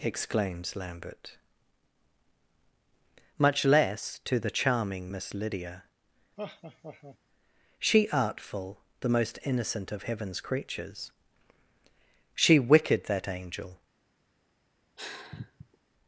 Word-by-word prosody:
exclaims 95 -5 -3
Lambert, 90 -3 -11 2.0
"much 145 -1 +4
less 135 -7 +3
to 125 -2 0
the 110 -1 -3
charming 100 -9 -1
Miss 95 -1 -8
Lydia. 95 -3 -7 2.0
She 215 -1 +5
artful 105 -6 -3 0.2
the 125 - -2
most 115 -1 +1
innocent 120 -7 -3
of 105 -3 -8
Heaven's 110 -5 -5
creatures! - - -7 1.2
She 160 - +8
wicked 150 +4 +5
that 100 -3 -2
angel! 90 -1 -8
105 Hz, 80 wpm, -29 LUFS, 95-125 Hz, 2.0 s, She